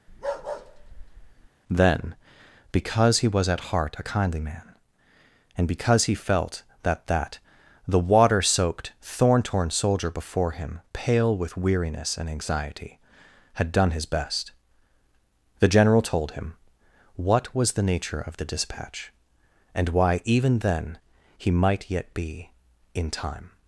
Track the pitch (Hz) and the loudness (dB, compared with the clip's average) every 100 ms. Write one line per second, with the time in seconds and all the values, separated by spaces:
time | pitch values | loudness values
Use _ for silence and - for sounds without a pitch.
0 | - - 554 554 523 587 - - - - | -20 -10 -8 -8 -10 -12 -14 -20 -20 -16
1 | - - - - - _ _ 87 92 78 | -16 -18 -20 -20 -20 _ _ 4 4 4
2 | 82 - _ - - - _ 90 - 113 | -6 -14 _ -20 -20 -20 _ -4 -2 2
3 | 117 113 117 101 92 87 - 92 76 - | 4 4 2 2 0 -2 -2 -2 -2 -6
4 | - 107 95 82 78 82 - _ _ _ | -6 -2 0 -2 -6 -10 -18 _ _ _
5 | _ _ _ _ _ - 85 85 - 113 | _ _ _ _ _ -2 0 0 2 4
6 | - 101 - 92 82 - _ _ 90 80 | 4 -2 0 -2 -2 -10 _ _ -4 -4
7 | - 82 - - _ _ _ _ - 92 | 0 -2 -2 -10 _ _ _ _ 0 2
8 | 87 107 113 104 - - 87 - - _ | 6 6 6 4 2 0 0 -2 -12 _
9 | - - 123 123 113 98 82 - 104 98 | -18 2 4 4 2 -2 0 0 0 0
10 | 85 78 - - 87 82 82 82 _ - | -2 -6 -6 -2 -2 -4 -10 -12 _ -8
11 | - 117 113 101 85 - 92 92 82 76 | 0 2 2 0 -4 -2 0 0 -2 -6
12 | 78 - 82 78 - 76 73 - - - | -8 -6 -6 -6 -4 -4 -4 -12 -16 -18
13 | _ - - _ _ - 82 98 95 80 | _ -20 -20 _ _ -4 0 2 2 0
14 | 76 78 71 - - _ _ _ _ _ | -4 -4 -4 -8 -10 _ _ _ _ _
15 | _ _ _ _ _ _ 101 104 107 113 | _ _ _ _ _ _ 4 6 6 4
16 | - 85 76 - 78 - _ _ _ _ | 2 -4 -4 -8 -12 -14 _ _ _ _
17 | _ - 90 117 - 127 120 - 98 85 | _ -6 2 2 2 -2 0 2 0 0
18 | - 76 82 - 78 80 - - - - | -4 -8 -8 -10 -8 -6 -8 -10 -12 -14
19 | - _ _ _ _ _ _ - 85 87 | -16 _ _ _ _ _ _ -2 0 2
20 | 92 90 - 120 131 120 107 82 76 78 | 2 2 0 2 2 2 0 -2 -4 -12
21 | _ _ _ _ 101 87 95 98 - 90 | _ _ _ _ 0 4 4 2 -4 -6
22 | - - 82 80 85 _ _ _ _ - | -6 -8 -8 -10 -16 _ _ _ _ -6
23 | 80 - 78 73 85 _ | -4 -4 -8 -8 -16 _